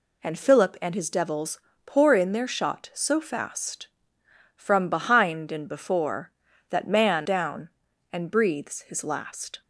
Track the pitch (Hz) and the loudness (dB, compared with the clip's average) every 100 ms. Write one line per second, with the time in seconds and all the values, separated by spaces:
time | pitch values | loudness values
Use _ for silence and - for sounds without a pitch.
0 | _ _ 175 165 - 262 190 - 175 185 | _ _ -8 -2 6 6 6 0 -6 -6
1 | 165 185 170 151 156 - _ _ - 277 | -4 -4 -2 -4 -6 -10 _ _ -2 4
2 | 302 220 180 214 254 - 151 - - - | 6 6 4 -2 -4 -2 -4 -4 -12 -6
3 | - 311 311 240 - - - - - _ | -2 -2 -2 -8 -6 -8 -10 -10 -18 _
4 | _ _ _ _ _ _ - 196 180 165 | _ _ _ _ _ _ 0 2 2 -2
5 | 190 240 190 160 156 156 147 147 - 180 | 4 4 4 -2 -8 -8 -8 -12 -2 -2
6 | 147 107 165 _ _ _ _ 175 - 214 | 0 -4 -8 _ _ _ _ -6 0 2
7 | 220 160 151 190 160 135 160 _ _ _ | 2 0 -2 -2 -4 -8 -16 _ _ _
8 | _ 175 170 214 214 147 - - - 170 | _ -8 -2 0 2 -2 -8 -14 -10 -10
9 | 147 143 - - - - | -6 -8 -8 -14 -14 -14